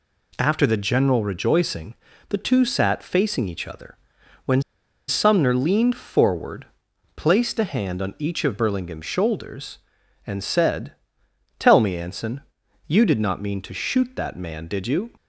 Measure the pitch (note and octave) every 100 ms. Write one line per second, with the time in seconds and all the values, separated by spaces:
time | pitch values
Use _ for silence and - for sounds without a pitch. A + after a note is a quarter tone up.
0 | _ _ _ - B2+ D3+ C3 G#2+ G2+ B2+
1 | C#3 B2 G#2 F2+ A2+ D3+ - - D#2+ -
2 | _ - _ G3 - B3+ B3 - G#2 -
3 | - F3+ G#3+ - G2 E2+ - - - -
4 | _ _ _ - - C3 - _ _ _
5 | - - G#3 G#3 C3 B2 C#3+ G#3 A#3+ B3
6 | - - A2+ F2 D2 G2 - _ _ _
7 | _ - D3+ G#3 A#3+ - G3+ B2+ F#2+ F#2
8 | F#2+ - D3+ E3+ C#3 G2 A2 G2+ F2 D#2+
9 | - - A3 F#3+ G1+ A#2+ - - _ _
10 | _ _ - G2+ - - D#3+ E2 A#2 _
11 | _ _ _ _ _ _ B3 F3 G#2+ F2
12 | E2+ - A2+ C#3 _ _ _ _ - E3+
13 | G#3+ A#2 G#2 F2+ G2+ G2+ - F#2 - B3+
14 | B3+ - D2+ E2+ F2 D#2 E2+ G2 F#2+ D3+
15 | A#3 _